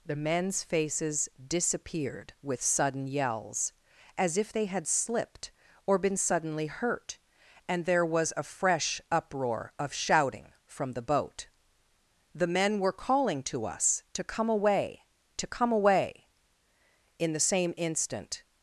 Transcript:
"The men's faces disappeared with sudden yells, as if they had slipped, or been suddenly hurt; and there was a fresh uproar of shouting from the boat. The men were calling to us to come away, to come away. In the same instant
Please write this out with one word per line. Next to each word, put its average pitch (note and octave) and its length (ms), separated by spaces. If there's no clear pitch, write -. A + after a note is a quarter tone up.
"The D3 120
men's E3+ 480
faces D#3 640
disappeared C#3 1000
with C#3 180
sudden C#3 460
yells, B2 680
as F3 180
if G#3 160
they A3 140
had F3+ 220
slipped, - 640
or G3 140
been F#3+ 180
suddenly D#3+ 480
hurt; G#3+ 540
and F3 180
there F3 200
was E3 300
a D#3 60
fresh - 580
uproar C3 680
of C#3+ 160
shouting C#3+ 600
from C3 280
the A#2+ 100
boat. B2+ 460
The E3+ 140
men G3 320
were F#3+ 260
calling A#3 380
to A#2 120
us - 360
to F#3 100
come A3+ 260
away, G3+ 540
to - 120
come A#3+ 260
away. G3 560
In E3 160
the D#3 100
same F3+ 320
instant D#3+ 680